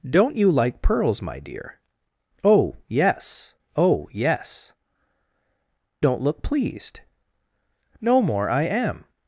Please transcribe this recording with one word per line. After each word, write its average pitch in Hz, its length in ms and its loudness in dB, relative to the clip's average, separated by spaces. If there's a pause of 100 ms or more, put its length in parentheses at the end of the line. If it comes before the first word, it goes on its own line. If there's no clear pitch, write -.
"Don't 220 260 4
you 202 160 4
like 127 300 0
pearls, 202 400 2
my 67 180 -10
dear?" - 400 -14 (640)
"Oh! 180 340 4 (100)
yes, - 640 -4 (220)
oh! 151 360 2
yes." - 640 -6 (1300)
"Don't 127 220 0
look 139 200 -2
pleased." - 580 -4 (1000)
"No 240 220 2
more 101 280 0
I 135 140 0
am!" 156 420 -4 (220)